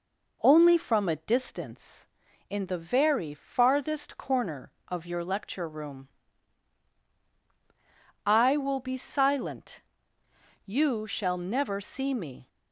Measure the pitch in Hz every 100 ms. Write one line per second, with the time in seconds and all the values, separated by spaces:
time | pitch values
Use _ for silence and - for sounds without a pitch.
0 | _ _ _ _ 247 320 339 339 - 214
1 | 196 156 - 247 - - 135 113 - -
2 | _ _ _ _ _ 202 185 175 165 254
3 | 311 269 156 147 - - 247 285 294 302
4 | - - - 262 208 139 - _ - 175
5 | 170 175 175 202 - - 165 156 151 135
6 | 135 _ _ _ _ _ _ _ _ _
7 | _ _ _ _ _ _ _ _ _ _
8 | - _ - 214 254 294 269 269 254 262
9 | - - 269 285 180 123 - - _ _
10 | _ _ _ _ _ _ - 226 302 226
11 | 214 - 185 180 180 240 254 202 - -
12 | 269 262 156 127 127 _ _